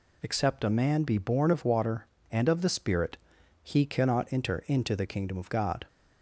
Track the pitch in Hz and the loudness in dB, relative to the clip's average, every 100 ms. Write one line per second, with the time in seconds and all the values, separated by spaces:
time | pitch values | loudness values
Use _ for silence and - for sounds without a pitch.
0 | _ _ - - 139 - 107 110 135 151 | _ _ -8 0 0 2 0 2 2 0
1 | 147 107 95 127 156 165 123 113 113 117 | 0 -2 0 2 2 2 2 0 0 -4
2 | - _ _ 110 127 170 180 - - 87 | -10 _ _ 0 2 2 0 -2 0 0
3 | 82 - _ _ _ _ - 143 143 - | 0 -4 _ _ _ _ 0 0 2 0
4 | 131 120 - 131 - 87 - 135 117 101 | 2 0 0 -4 -2 -4 -2 -2 0 -2
5 | 95 101 95 95 90 113 101 - - _ | -2 -4 -4 -6 -4 -2 -2 -4 -10 _
6 | _ _ | _ _